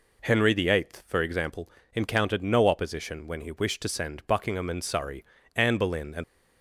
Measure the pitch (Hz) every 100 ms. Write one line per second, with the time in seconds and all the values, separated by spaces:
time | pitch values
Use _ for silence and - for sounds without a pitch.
0 | _ _ - 110 110 101 87 101 80 -
1 | - 92 82 87 78 - 85 - _ 120
2 | 110 113 101 104 95 117 104 87 85 80
3 | - 78 76 82 80 80 104 - - -
4 | 80 73 - 107 - 92 87 90 - 85
5 | 71 69 _ _ _ - 117 113 98 82
6 | 73 78 85 _ _ _